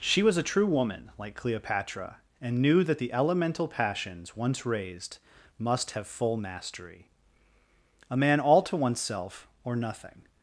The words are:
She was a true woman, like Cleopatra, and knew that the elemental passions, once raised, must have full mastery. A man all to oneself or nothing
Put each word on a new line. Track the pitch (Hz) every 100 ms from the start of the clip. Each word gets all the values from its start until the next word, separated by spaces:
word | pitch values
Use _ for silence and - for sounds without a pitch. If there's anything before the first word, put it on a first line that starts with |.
She | - -
was | 214
a | 175
true | - 196
woman, | 208 147 117 90 - -
like | 104
Cleopatra, | - 123 110 - 101 98 98 90 - _ _
and | 123 123
knew | 139 170
that | 165 151
the | 120
elemental | 117 147 180 165 165 160
passions, | - 110 98 101 87 85 107
once | 120 131
raised, | 123 110 92 87 - - _ - - -
must | 113 123 -
have | 110 98
full | - 117 113
mastery. | 98 90 - - 87 90 - _ _ _ _ _ _ _ _ _ _
A |
man | 127 143 147
all | 139 165
to | 190 175
oneself | 127 117 - 101 92 - - _
or | 123
nothing | 120 113 - - - _ _